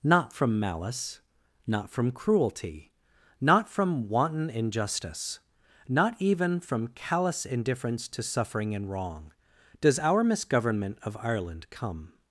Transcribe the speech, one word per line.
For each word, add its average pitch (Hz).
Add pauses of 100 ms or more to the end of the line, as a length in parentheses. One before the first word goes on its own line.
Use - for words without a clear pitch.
Not 165
from 113
malice, 98 (460)
not 104
from 123
cruelty, 117 (480)
not 175
from 160
wanton 156
injustice, 110 (480)
not 175
even 180
from 117
callous 175
indifference 120
to -
suffering 107
and 101
wrong, 85 (480)
does 147
our 170
misgovernment 113
of 107
Ireland 90
come. 82 (160)